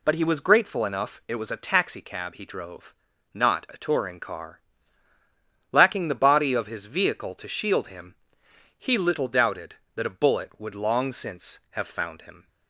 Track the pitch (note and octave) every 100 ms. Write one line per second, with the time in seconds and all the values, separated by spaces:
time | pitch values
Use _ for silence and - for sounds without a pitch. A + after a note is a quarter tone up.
0 | - D#3+ E3 D3+ - A3 - C3 G#2 G2
1 | G#2+ - - A2+ A2 A2+ - F#3 F3 G#2
2 | - F#2+ F2+ - G2 F#2 F2 F2 - _
3 | _ _ _ G2+ A#2+ E2 - - - C#3+
4 | G2 F2+ - E2+ E2 E2+ _ _ _ _
5 | _ _ _ _ _ _ _ C3+ F#3 G3
6 | E3+ B2 C#3 D3 D3 B2 G#2 A2 G2+ D3
7 | F#3+ A2+ G2 F#2 G#2 - G#3+ E3+ G#2+ F#2
8 | F2 _ _ _ _ _ _ _ - A#3+
9 | F3 E3 B2+ B2+ A#2 F#2 E2+ - _ -
10 | A2+ F#2+ D3 G#2+ - - G#2+ G2+ G#2+ A#2+
11 | C3+ B2 A2+ F2+ - - _ - G2+ -
12 | E2+ D#2+ - E2+ _ _